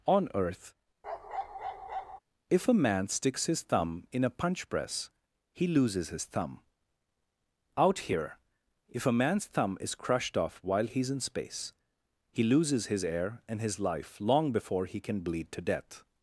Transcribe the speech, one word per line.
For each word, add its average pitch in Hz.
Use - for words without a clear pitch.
On 185
Earth, 92
if 185
a 254
man 104
sticks -
his 165
thumb 85
in 127
a 123
punch -
press, -
he 180
loses 117
his 80
thumb. 73
Out 180
here, -
if 120
a 135
man's 139
thumb 101
is 107
crushed -
off 82
while 98
he's 127
in 135
space, -
he 117
loses 135
his 101
air 90
and 110
his 104
life 87
long 139
before 98
he 98
can 104
bleed 85
to -
death. -